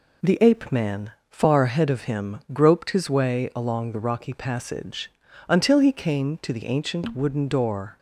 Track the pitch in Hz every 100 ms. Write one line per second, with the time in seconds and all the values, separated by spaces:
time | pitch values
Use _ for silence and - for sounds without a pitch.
0 | _ _ 165 185 233 226 - 127 107 101
1 | 104 _ _ - 160 147 127 131 151 127
2 | - 107 101 104 - 131 156 170 - 196
3 | 165 139 127 123 127 123 120 117 117 110
4 | 120 117 - 123 110 120 - - 180 -
5 | - _ _ - - 175 - 285 277 -
6 | 170 143 139 160 - 113 104 131 - 170
7 | 175 123 143 143 143 139 117 101 98 _